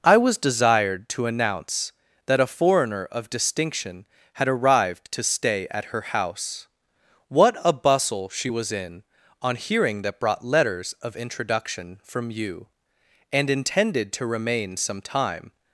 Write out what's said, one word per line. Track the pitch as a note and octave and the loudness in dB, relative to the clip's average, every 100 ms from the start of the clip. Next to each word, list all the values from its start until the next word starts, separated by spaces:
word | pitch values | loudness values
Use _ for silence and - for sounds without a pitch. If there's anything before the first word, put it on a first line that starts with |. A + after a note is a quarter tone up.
I | E3+ G#3+ | 8 8
was | B3 A3 | 6 2
desired | C#3+ A#2 A#2+ A2+ G2+ F#2 A2 | 0 4 6 6 2 -4 -8
to | - A#2 | -4 -4
announce | A#2 A2+ F#2 - - - _ _ _ | 0 -2 -2 -6 -6 -6 _ _ _
that | - C3 | 0 2
a | B2+ | 2
foreigner | - E3+ F#3+ A#2+ G2+ F#2 | 2 4 4 2 -4 -6
of | A#2+ G#2+ | -8 -8
distinction | A#2 - - D#3+ - G2 F2+ - _ _ | -4 -2 -2 -4 -4 -8 -12 -20 _ _
had | - C3 | -2 0
arrived | C3 C3+ C3 F#2+ F2 - | 2 4 6 4 -4 -10
to | - | -4
stay | - - B2 G2+ F#2 | -2 0 0 0 -4
at | G#2 | -8
her | - A2+ | -6 -8
house. | - A2 F2+ G2+ - - - _ _ _ _ _ _ | -2 -2 -2 -6 -10 -10 -16 _ _ _ _ _ _
What | C3+ A3+ A#3 | 6 6 6
a | F3 | -2
bustle | C#3+ C#3+ C3+ - G#2 F#2+ | 2 2 2 0 -4 -8
she | - B2+ | -6 -4
was | A#2 G#2+ | -4 -4
in | G#2 F2+ F2 _ _ _ _ | -6 -8 -14 _ _ _ _
on | B2+ A#2+ | -4 -4
hearing | - A3+ D3+ G#2 | -2 0 2 0
that | G2+ - | -6 -2
brought | A2+ G#2 | -2 -2
letters | A#2+ D3+ B2 F2+ F#2 - | 2 2 2 -2 -8 -10
of | A#2+ | -10
introduction | G#2 A#2+ - A2 A2 - - F2 F#2 | -8 -10 -8 -2 -2 -2 -10 -12 -16
from | - B2+ A#2+ | -10 -8 -6
you, | A2 G#2+ F2 - _ _ _ _ _ _ | -6 -6 -8 -16 _ _ _ _ _ _
and | C#3+ C#3+ | -2 0
intended | C#3 C3+ F#3+ A3 C#3 G2+ | 0 0 0 0 0 -4
to | - | -6
remain | A#2+ A2+ A2+ A#2 G2 F#2 | -4 -2 -2 -2 -4 -6
some | - G2 | -6 -6
time. | - C#3 A#2 E2+ E2+ _ _ | -4 -2 -2 -4 -12 _ _